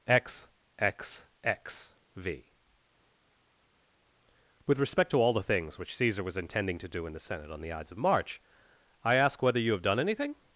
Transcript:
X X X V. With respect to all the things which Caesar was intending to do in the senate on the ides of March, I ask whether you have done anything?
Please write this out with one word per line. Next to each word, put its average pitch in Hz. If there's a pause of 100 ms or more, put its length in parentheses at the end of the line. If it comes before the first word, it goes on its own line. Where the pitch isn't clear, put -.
X - (300)
X - (160)
X - (220)
V. 90 (2250)
With 139
respect 139
to 131
all 120
the 110
things 85
which -
Caesar 107
was 90
intending 95
to 95
do 85
in 80
the 78
senate 78
on 78
the 82
ides 80
of 90
March, 147 (600)
I 120
ask 135
whether 123
you 113
have 95
done 98
anything? 220 (200)